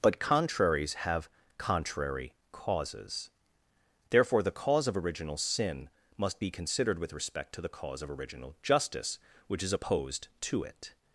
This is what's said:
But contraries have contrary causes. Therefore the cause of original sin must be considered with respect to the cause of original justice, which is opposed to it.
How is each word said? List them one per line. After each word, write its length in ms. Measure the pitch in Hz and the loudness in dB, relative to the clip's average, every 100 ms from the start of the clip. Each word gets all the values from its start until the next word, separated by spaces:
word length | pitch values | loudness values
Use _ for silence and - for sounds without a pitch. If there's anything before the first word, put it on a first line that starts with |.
But 180 | 110 - | 4 4
contraries 720 | - 147 165 - 90 76 76 | 2 4 4 4 4 4 0
have 360 | - 87 82 - _ _ - | -4 -2 -2 -4 _ _ -8
contrary 760 | - 87 80 - 71 67 64 _ _ | 0 0 0 -4 -2 -4 -8 _ _
causes. 800 | - - 87 71 - 50 - - _ _ _ _ _ _ _ _ | -8 -2 -2 -2 -8 -10 -10 -10 _ _ _ _ _ _ _ _
Therefore 320 | 120 123 117 | 6 8 4
the 100 | 92 | 2
cause 360 | - - 147 131 | -2 2 2 2
of 100 | 95 | 0
original 400 | 85 80 78 73 | -2 -4 -6 -4
sin 520 | - - 101 69 67 _ _ - | -2 0 -2 -4 -10 _ _ -4
must 240 | 98 - | -4 -2
be 100 | 95 | -4
considered 500 | - 85 - 117 85 | -4 -4 0 2 2
with 140 | 82 | -2
respect 400 | 76 - - 69 | -6 -6 -6 -8
to 80 | - | -8
the 80 | 85 | -8
cause 320 | - 73 67 | -6 -8 -6
of 80 | 71 | -8
original 460 | 69 65 62 65 - | -8 -8 -10 -12 -10
justice, 560 | - 139 - 65 - - - - _ | 4 4 4 -6 -6 -10 -14 -20 _
which 160 | 92 | -4
is 100 | 92 | 0
opposed 560 | 98 - 95 67 - - _ | -2 2 0 0 -8 -12 _
to 220 | - 113 | -4 -2
it. 300 | 67 - - _ _ | -4 -12 -18 _ _